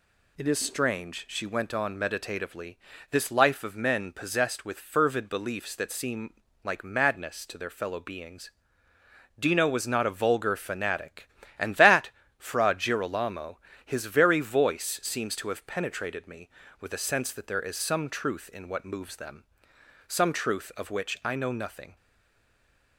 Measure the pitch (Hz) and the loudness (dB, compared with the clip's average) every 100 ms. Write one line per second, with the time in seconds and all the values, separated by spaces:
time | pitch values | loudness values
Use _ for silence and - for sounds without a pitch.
0 | _ _ _ - 143 147 - - 135 95 | _ _ _ -2 0 2 0 2 2 2
1 | 87 82 - - 107 117 110 110 104 98 | -6 -12 -8 -8 -2 -2 0 -2 -2 0
2 | 101 101 - 101 92 85 87 - - - | 0 0 -4 -4 -6 -8 -12 -14 -20 -20
3 | - 143 - 117 139 135 110 104 123 120 | -2 -2 2 6 6 4 -8 -2 2 2
4 | 95 - 101 107 123 - 104 92 - 156 | -2 -10 -4 0 0 -2 -8 -10 -2 4
5 | 151 131 107 98 110 110 - - 98 - | 4 2 -2 -4 -2 -6 -8 -6 -6 -4
6 | 127 113 110 _ _ _ 104 92 95 110 | -6 -6 -8 _ _ _ -6 -6 -4 2
7 | 139 104 82 - - 87 87 - 101 90 | 4 2 -8 -10 -14 -10 -10 -6 -6 -4
8 | 87 92 85 90 - _ _ _ _ _ | -8 -12 -12 -16 -18 _ _ _ _ _
9 | _ - - - 143 175 156 127 123 120 | _ -20 -20 -2 2 4 4 2 0 2
10 | 113 92 113 117 107 98 - 92 104 85 | 0 2 4 4 2 -2 -4 -2 0 -2
11 | - - - _ - - 107 98 185 180 | -6 -18 -20 _ -20 -4 -4 8 10 10
12 | - _ _ _ - 123 110 92 120 117 | 2 _ _ _ -4 4 4 4 0 0
13 | 92 98 117 87 78 92 - - - 127 | 0 -2 -2 -4 -10 -14 -20 -20 -6 -6
14 | 107 135 175 165 117 131 131 82 - - | 2 6 8 6 4 4 4 2 -6 -6
15 | - 127 110 - 107 95 - - 156 - | -6 -4 -4 -4 -4 -6 -6 -4 -4 -4
16 | 92 85 87 82 87 - - - 95 92 | -6 -8 -12 -18 -18 -20 -20 -14 -10 -6
17 | - 139 127 - - 98 - - - 160 | -2 -2 -2 -8 -4 -4 -4 -6 -2 -2
18 | 147 - 147 90 - 98 90 92 95 98 | -2 -4 -4 -4 -10 -14 -6 -6 -4 -8
19 | 92 - 76 73 _ _ _ _ - - | -8 -10 -12 -14 _ _ _ _ -20 -20
20 | _ - 175 151 - 95 - - 95 98 | _ 2 2 2 0 -2 -4 -12 -6 -6
21 | 95 - 120 135 131 120 101 - - - | -4 -6 -4 -4 -4 -4 -6 -10 -18 -20
22 | _ _ _ _ _ _ _ _ _ | _ _ _ _ _ _ _ _ _